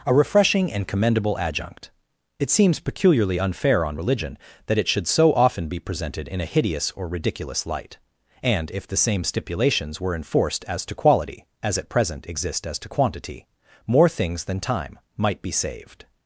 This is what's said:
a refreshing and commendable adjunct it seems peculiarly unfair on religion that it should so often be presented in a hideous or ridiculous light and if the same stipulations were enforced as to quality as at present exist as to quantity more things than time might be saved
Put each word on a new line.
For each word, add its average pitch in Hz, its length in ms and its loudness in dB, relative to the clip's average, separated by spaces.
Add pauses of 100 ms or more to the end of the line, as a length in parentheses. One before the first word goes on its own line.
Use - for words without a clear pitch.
a 131 80 2
refreshing 185 580 4
and 101 160 -2
commendable 107 500 2
adjunct 82 540 -6 (480)
it 135 100 -2
seems 190 300 4
peculiarly 110 600 2
unfair 95 460 2
on 76 140 -6
religion 82 420 -2 (280)
that 107 120 2
it 101 100 0
should 92 200 -2
so 160 240 4
often 110 360 2
be 85 120 -4
presented 78 480 -6
in 92 120 -4
a 85 60 -2
hideous 90 460 0
or 92 160 -8
ridiculous 80 580 -4
light 73 320 -6 (440)
and 92 280 0
if 95 160 -6
the 98 100 -4
same 98 280 0
stipulations 90 760 -2
were 92 140 -2
enforced 82 520 0
as 90 200 -6
to - 80 -8
quality 117 500 2 (180)
as 104 140 -2
at 87 120 -6
present 85 400 -2
exist 82 380 -6
as 78 120 -6
to - 100 -12
quantity - 600 -2 (400)
more 147 240 6
things 87 340 -4
than 92 160 -4
time 95 380 -4 (180)
might 104 240 -2
be 92 100 -6
saved - 560 -8 (180)